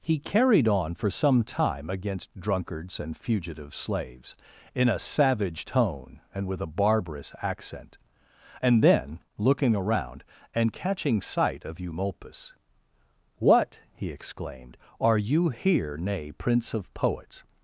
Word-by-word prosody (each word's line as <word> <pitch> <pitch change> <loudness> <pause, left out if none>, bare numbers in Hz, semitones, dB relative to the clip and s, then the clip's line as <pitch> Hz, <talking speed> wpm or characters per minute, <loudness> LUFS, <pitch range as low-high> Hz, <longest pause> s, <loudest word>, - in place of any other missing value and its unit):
He 160 -1 +1
carried 210 - +4
on 90 -5 +1
for 105 - -1
some 130 -2 +4
time 70 -7 -2
against 95 0 -5
drunkards 90 -3 -3
and 80 +1 -6
fugitive 85 -10 -4
slaves, 60 0 -6 0.4
in 125 -1 +4
a 105 - +2
savage 105 - +1
tone 95 - -1
and 100 0 -4
with 95 -1 -4
a - - -3
barbarous 90 -3 0
accent, - - -6 0.6
and 120 -3 +5
then, 75 +6 +5 0.2
looking 130 +2 +3
around 95 - -1 0.3
and 115 -1 +2
catching 155 - -1
sight - - -1
of 80 +2 -9
Eumolpus, 90 +2 -6 0.8
"What," - - +5
he - - -6
exclaimed, 60 -2 -10 0.2
"are 115 -1 +4
you 150 +10 +2
here, 115 - +1
nay 85 -4 -4
prince 120 -1 0
of 105 -5 -5
poets? - - -3
100 Hz, 135 wpm, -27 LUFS, 80-120 Hz, 0.8 s, and